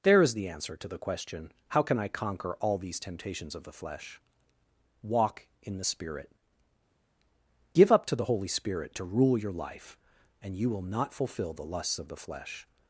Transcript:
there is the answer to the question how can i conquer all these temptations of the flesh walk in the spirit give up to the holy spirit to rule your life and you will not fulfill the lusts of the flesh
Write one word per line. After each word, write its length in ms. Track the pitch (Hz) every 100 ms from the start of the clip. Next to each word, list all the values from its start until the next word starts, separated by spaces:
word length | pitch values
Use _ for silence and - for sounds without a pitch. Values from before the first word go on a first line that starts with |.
there 200 | 196 196
is 100 | 151
the 160 | 113 95
answer 260 | 76 - 85
to 100 | 98
the 100 | 85
question 540 | - 87 - 85 80 _ _
how 140 | 151
can 160 | 151 123
i 80 | 101
conquer 480 | - 107 92 90
all 240 | - 107 101
these 200 | 90 -
temptations 540 | - 85 101 90 80
of 120 | 82
the 80 | -
flesh 460 | - 78 76 - - _ _ _ _ _ _ _ _
walk 440 | 107 117 107 - _ _
in 160 | - 95
the 80 |
spirit 480 | 92 - 82 71 69 _ _ _ _ _ _ _ _ _ _ _ _ _ _
give 160 | 160 202
up 160 | 220 -
to 100 | 120
the 80 | 98
holy 240 | 110 95
spirit 440 | - - 92 69 -
to 100 | 90
rule 320 | 107 131 120
your 160 | 104
life 440 | 85 71 - - - _ _ _ _
and 120 | 98
you 160 | 92 123
will 120 | 104
not 320 | 92 107 139
fulfill 400 | - 131 - 90
the 100 | 76
lusts 360 | 76 87 - -
of 100 | 76
the 80 | 73
flesh 500 | - 71 - - - _